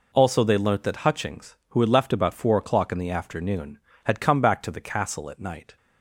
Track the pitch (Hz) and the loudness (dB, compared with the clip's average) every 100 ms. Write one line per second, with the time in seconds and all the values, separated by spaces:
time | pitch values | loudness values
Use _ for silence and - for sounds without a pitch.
0 | _ - 131 - 110 104 101 101 101 95 | _ 4 4 4 2 2 2 0 -4 -2
1 | 151 - - - - _ _ - 113 127 | -2 -2 -8 -12 -18 _ _ 0 4 4
2 | - 110 87 - 120 104 - 107 92 90 | 2 -2 -2 0 0 0 2 0 0 -4
3 | 90 87 - 85 90 95 73 73 _ _ | -4 -4 -6 -8 -4 -4 -6 -16 _ _
4 | - 107 - 143 120 98 - 85 - 107 | -4 0 0 2 2 0 -6 -12 -8 -6
5 | 95 - 73 71 95 78 - _ _ _ | -6 -8 -12 -10 -10 -10 -16 _ _ _